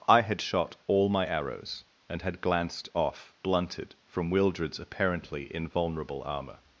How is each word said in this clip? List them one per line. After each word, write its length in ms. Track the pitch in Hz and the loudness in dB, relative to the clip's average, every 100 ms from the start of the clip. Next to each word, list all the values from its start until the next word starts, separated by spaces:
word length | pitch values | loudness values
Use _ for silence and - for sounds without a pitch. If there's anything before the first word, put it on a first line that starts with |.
| - | 8
I 140 | 117 | 6
had 200 | 110 98 | 6 -2
shot 360 | - 95 82 - - | 0 0 0 -4 2
all 220 | 98 101 | 4 4
my 180 | 98 92 | 4 2
arrows, 560 | 82 69 50 - - - _ _ | 0 -2 -6 -10 -14 -16 _ _
and 120 | 85 | -4
had 200 | 90 87 | -4 -2
glanced 480 | 92 87 85 - - | 0 2 0 -6 -6
off, 380 | 90 73 - - _ | -2 -2 -4 -20 _
blunted, 520 | 95 90 87 - - - _ | 0 0 0 -6 -12 -16 _
from 220 | - 85 | -4 0
Wildred's 500 | 95 98 85 78 - | 4 2 2 -6 -6
apparently 760 | 78 - 95 87 - 76 69 | -14 -2 0 0 -6 -10 -6
invulnerable 720 | 82 82 87 85 80 71 69 | -6 -2 0 0 -2 -6 -8
armour. 340 | 67 71 67 50 _ _ | -6 -8 -8 -16 _ _